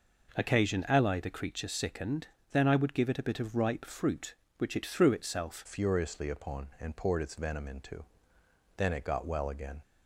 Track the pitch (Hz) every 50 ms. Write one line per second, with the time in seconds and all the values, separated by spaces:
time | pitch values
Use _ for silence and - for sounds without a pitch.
0 | _ _ _ _ _ - - - 107 - 127 117 107 98 107 98 - - 135 139
1 | 123 104 92 90 - 95 - - - 95 - - - - - - - - - -
2 | 92 101 139 156 - - _ _ _ _ - 139 139 139 139 139 139 139 - -
3 | 123 123 123 - - - 110 - 120 113 110 117 113 113 120 - - - - -
4 | - 147 - - - - - _ _ _ _ - 123 - - - - - - -
5 | 185 143 110 - - - - 90 85 82 - - - - - - 101 98 95 90
6 | 82 80 - - 73 73 71 - - - 69 69 67 69 - - - 80 76 -
7 | - 98 90 82 76 69 - - 80 78 76 76 71 69 69 69 - - - -
8 | 80 _ _ _ _ _ _ _ _ _ _ _ _ _ _ - 98 92 82 71
9 | 69 - 73 67 - 80 82 76 71 71 71 69 69 69 71 73 - _ _ _
10 | _